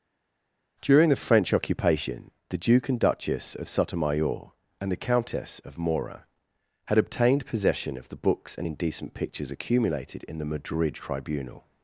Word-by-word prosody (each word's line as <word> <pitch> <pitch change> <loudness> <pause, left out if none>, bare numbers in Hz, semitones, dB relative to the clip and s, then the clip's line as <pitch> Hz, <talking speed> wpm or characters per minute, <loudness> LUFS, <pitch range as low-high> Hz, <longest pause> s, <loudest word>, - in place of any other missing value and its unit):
During 150 +4 +7
the 140 - +5
French 110 -6 +4
occupation 65 -2 0 0.2
the 90 - -3
Duke 120 +9 +4
and 125 -3 0
Duchess - - 0
of - - -8
Sotomayor 75 -2 0 0.3
and 95 -1 -3
the 90 - -4
Countess 125 0 0
of - - -15
Mora 80 -1 -3 0.6
had 110 +1 +4
obtained 125 +4 +2
possession 100 - 0
of 65 - -14
the - - -10
books - - 0
and 85 - -4
indecent 80 0 -3
pictures - - -5
accumulated 110 - -1
in 80 - -9
the 75 - -5
Madrid 75 +1 -2
tribunal. 70 -1 -6
85 Hz, 145 wpm, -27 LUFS, 75-120 Hz, 0.6 s, During